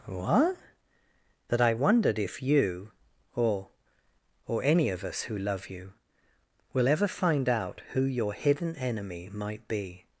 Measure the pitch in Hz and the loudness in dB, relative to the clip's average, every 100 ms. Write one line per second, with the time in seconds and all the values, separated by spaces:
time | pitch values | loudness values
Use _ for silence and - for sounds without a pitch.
0 | - 92 101 180 339 381 - _ _ _ | -8 -6 2 4 4 0 -14 _ _ _
1 | _ _ _ _ _ 120 120 117 147 233 | _ _ _ _ _ 2 2 4 2 4
2 | 151 107 98 - 127 147 101 90 104 _ | 2 0 -4 -4 2 2 2 -2 -12 _
3 | _ _ _ - 117 101 95 _ _ _ | _ _ _ 0 0 0 -6 _ _ _
4 | _ _ _ _ - 113 139 170 123 90 | _ _ _ _ -6 0 2 4 2 -2
5 | 95 - - 107 98 98 - 92 98 - | -6 -8 -6 -4 -2 -4 -6 -14 -14 -20
6 | _ _ _ _ _ _ _ 131 127 156 | _ _ _ _ _ _ _ 0 2 2
7 | 196 - 180 147 127 117 95 - - 135 | 0 0 0 2 2 0 -2 -8 -6 -2
8 | 135 123 104 101 147 143 170 131 127 113 | 0 0 -2 0 2 2 -2 -4 -4 -4
9 | 98 87 92 101 104 107 - 107 95 87 | -6 -8 -8 -6 -6 -6 -4 -4 -4 -12
10 | _ _ | _ _